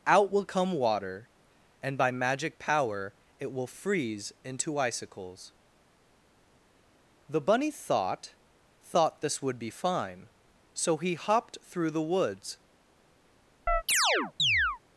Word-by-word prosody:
Out 200 -1 +7
will 200 0 +2
come 185 0 0
water, 100 - -1 0.5
and 135 +1 -4
by 130 -2 +4
magic 130 +5 -1
power 100 -10 -1 0.2
it 135 - -7
will 130 -1 -5
freeze 115 - -3
into 130 +4 -4
icicles." 100 -7 -5 1.8
The 155 +2 -1
bunny 235 - +3
thought 295 - -2 0.5
thought 165 -4 +2
this 150 -2 -1
would 130 -3 -3
be 115 -1 -7
fine. 110 - -4 0.4
So 165 -2 +1
he 175 +2 -2
hopped 220 +7 0
through 165 -3 -3
the 160 0 -1
woods. 175 +4 -2
145 Hz, 110 wpm, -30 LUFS, 120-180 Hz, 1.8 s, Out